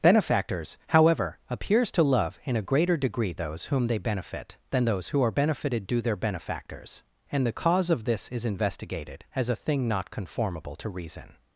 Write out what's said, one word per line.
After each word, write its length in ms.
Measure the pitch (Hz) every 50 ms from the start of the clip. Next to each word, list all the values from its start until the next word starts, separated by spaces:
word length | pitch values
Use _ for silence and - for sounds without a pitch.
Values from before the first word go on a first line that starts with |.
Benefactors, 760 | - 170 208 220 - - 127 101 - - 95 87 78 - - _ _
however, 500 | - - 160 156 165 165 123 98 80 - _ _
appears 440 | _ 127 - - - 202 233 247 -
to 100 | - -
love 380 | 156 139 135 113 87 80 - - -
in 120 | 139 123
a 60 | 113 98
greater 340 | - 135 143 175 170 175
degree 360 | 147 135 120 - 120 113 92 82
those 320 | - 85 78 78 80 -
whom 200 | - 143 131 123
they 140 | 117 117 104
benefit, 580 | 90 117 104 98 - - - - - - - _ _ _
than 140 | - 127 120
those 240 | 113 104 92 90 -
who 120 | - 143
are 120 | 127 113
benefited 560 | 98 139 143 156 143 - - 135 120 113 98
do 160 | - 123 120
their 140 | 104 120 107
benefactors, 880 | 90 - 107 95 85 - - 85 73 - - 76 67 - - - - _ _ _ _ _ _
and 160 | - 139 131
the 60 | 120
cause 360 | - - - 170 175 190 180 165
of 160 | 170 120 107
this 240 | 117 113 104 - -
is 160 | 123 120 110
investigated 800 | 117 101 90 107 98 - - - 87 92 82 76 - 69 - - _ -
as 140 | 135 123 117
a 60 | 117
thing 340 | - _ - 147 139 127 117
not 220 | 110 95 92 -
conformable 640 | - - 95 - - - 113 98 87 78 - - 73
to 160 | - - 110
reason. 460 | 90 92 85 80 - 85 69 - - _ _ _ _